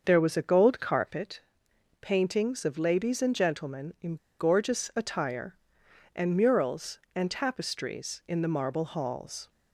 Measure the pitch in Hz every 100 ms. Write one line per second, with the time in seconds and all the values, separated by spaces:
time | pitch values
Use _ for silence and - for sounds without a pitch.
0 | - 175 160 165 - 180 226 - - 139
1 | - 147 202 - _ _ _ _ _ _
2 | - 196 185 214 220 262 156 143 165 180
3 | 226 247 254 247 175 151 147 135 151 -
4 | 175 160 _ _ 165 190 220 240 - -
5 | 220 - 139 123 190 _ _ _ _ -
6 | _ - 180 180 233 240 127 151 - -
7 | _ 180 180 - 262 254 - - 131 -
8 | - - - 170 165 151 135 156 160 170
9 | 127 123 - - - _ _